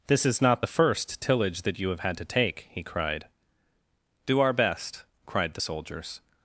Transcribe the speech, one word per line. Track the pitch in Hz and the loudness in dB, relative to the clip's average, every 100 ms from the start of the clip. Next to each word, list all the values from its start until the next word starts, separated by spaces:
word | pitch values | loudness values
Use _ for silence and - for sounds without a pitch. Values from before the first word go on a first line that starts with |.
| - | 2
this | 139 | 2
is | 135 120 | 2 4
not | 131 120 | 4 4
the | - | 0
first | - 160 104 - - | 4 4 2 -4 -6
Tillage | - 127 98 87 | 0 2 0 -2
that | 101 87 | -4 -2
you | 92 | -4
have | 87 | -2
had | 95 85 | -4 -4
to | |
take," | 90 127 113 - - | -2 0 0 -2 -12
he | - | -12
cried. | 104 - 80 76 - _ _ _ _ _ _ _ _ _ - | -6 -4 -2 -4 -8 _ _ _ _ _ _ _ _ _ 0
"Do | 135 | 2
our | 135 | 4
best," | 123 107 82 - - - _ - | 4 2 0 -10 -16 -20 _ -4
cried | 101 85 | -2 -2
the | - | -4
soldiers. | - 78 78 78 - - _ _ | -6 -6 -6 -12 -12 -16 _ _